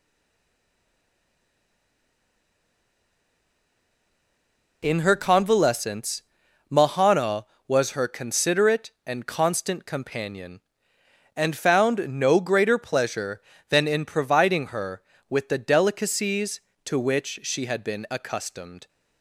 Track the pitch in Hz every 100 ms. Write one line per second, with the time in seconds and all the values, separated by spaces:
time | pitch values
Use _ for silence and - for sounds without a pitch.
0 | _ _ _ _ _ _ _ _ _ _
1 | _ _ _ _ _ _ _ _ _ _
2 | _ _ _ _ _ _ _ _ _ _
3 | _ _ _ _ _ _ _ _ _ _
4 | _ _ _ _ _ _ _ _ 147 165
5 | 165 196 - 185 202 220 143 117 110 104
6 | - - _ _ _ _ _ 143 147 180
7 | 196 180 117 104 - _ - 131 131 143
8 | 123 - 120 - 170 175 214 220 - _
9 | - 123 120 - 165 175 - 180 - 143
10 | 127 120 104 98 90 90 _ _ _ _
11 | _ _ _ - 156 151 180 180 220 226
12 | 151 135 135 175 180 196 202 240 - 139
13 | 120 - 101 104 _ _ _ 147 151 151
14 | 151 156 131 143 185 180 131 117 95 92
15 | _ _ _ 135 - 131 117 147 196 202
16 | 208 - 202 202 208 - _ _ - 143
17 | 123 135 - - - - 123 117 110 104
18 | 107 127 - 113 - - 87 90 - _
19 | _ _